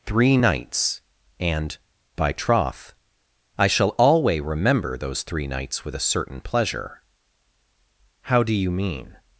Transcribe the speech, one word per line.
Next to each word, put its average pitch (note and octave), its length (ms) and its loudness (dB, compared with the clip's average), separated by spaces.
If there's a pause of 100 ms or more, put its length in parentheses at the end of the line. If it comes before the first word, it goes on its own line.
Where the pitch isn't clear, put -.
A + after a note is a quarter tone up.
"Three B2 320 4
nights; F#2 640 0 (360)
and, D#2 380 -2 (400)
by D2 160 0
troth, - 640 -2 (640)
I G2+ 80 4
shall G2+ 320 2
alway B2+ 420 4
remember D#2 580 0
those C2+ 240 -6
three D2+ 240 -4
nights C2+ 380 -8
with C#2+ 100 -8
a - 60 -6
certain C2+ 400 -2
pleasure." - 640 -4 (1200)
"How B2 200 2
do A2+ 120 0
you F#2+ 160 2
mean?" F2 460 -4 (240)